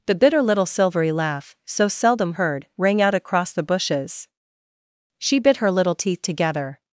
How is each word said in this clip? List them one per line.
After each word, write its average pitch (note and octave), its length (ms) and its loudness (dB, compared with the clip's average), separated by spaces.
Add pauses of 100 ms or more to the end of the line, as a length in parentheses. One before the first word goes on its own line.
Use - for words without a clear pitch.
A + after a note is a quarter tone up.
The G3+ 80 2
bitter D4 260 4
little G#3 240 2
silvery E3+ 460 0
laugh, D#3 440 -4 (100)
so - 220 0
seldom A3 460 0
heard, D#3 360 -4 (100)
rang G3+ 240 2
out G3 140 2
across F3+ 360 -2
the E3+ 120 -4
bushes. D#3 680 -4 (920)
She - 200 0
bit B3+ 180 4
her G3+ 160 0
little F3+ 240 2
teeth F3+ 260 -4
together. D3+ 580 -4 (160)